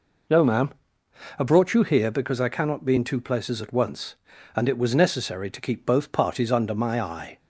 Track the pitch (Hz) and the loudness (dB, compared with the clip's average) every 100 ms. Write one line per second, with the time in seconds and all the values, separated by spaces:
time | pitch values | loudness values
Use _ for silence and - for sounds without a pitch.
0 | _ _ _ 160 143 110 143 - _ _ | _ _ _ 4 4 2 0 -6 _ _
1 | _ _ - - 127 165 180 233 214 139 | _ _ -20 -6 4 4 6 2 4 2
2 | 110 123 123 123 123 - 151 147 131 127 | 2 -2 -4 -2 -2 -2 -4 -2 0 0
3 | 123 127 - 123 - 113 107 123 107 104 | 0 -4 -2 -4 -4 -8 -4 -2 -2 -4
4 | - - _ - - - 123 123 120 131 | -14 -16 _ -20 -8 -2 0 0 0 4
5 | 175 135 - 92 98 - - 117 - 127 | 2 0 -6 -6 -8 -8 -6 -4 0 0
6 | - - 104 - 117 123 107 104 117 117 | 0 -2 -2 -2 0 0 0 -2 -2 -2
7 | 92 82 - - | -6 -8 -12 -18